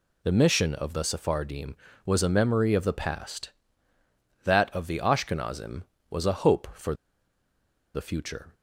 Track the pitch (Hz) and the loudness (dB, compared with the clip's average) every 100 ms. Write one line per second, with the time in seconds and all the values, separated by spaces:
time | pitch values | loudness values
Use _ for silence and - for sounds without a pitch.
0 | _ _ 92 95 165 - 85 71 78 80 | _ _ 2 4 4 4 0 -2 -4 -4
1 | 78 82 - 76 73 71 73 - - - | -4 -4 -2 -2 -4 -8 -10 -14 -20 -12
2 | - 95 90 98 117 113 110 101 95 90 | -2 2 4 4 4 2 4 2 0 -2
3 | - 76 - - - _ _ _ _ _ | -4 -6 -10 -14 -16 _ _ _ _ _
4 | _ _ _ _ - 95 - 92 85 80 | _ _ _ _ 2 4 2 -4 -4 -2
5 | 85 135 - 82 58 65 55 67 - _ | 0 0 0 -4 -4 -8 -10 -12 -14 _
6 | _ 85 92 92 160 92 - - - 76 | _ -2 0 2 4 4 0 -10 -6 -6
7 | _ _ _ _ _ _ _ _ _ - | _ _ _ _ _ _ _ _ _ -10
8 | - 82 - - - _ | -6 -6 -6 -12 -14 _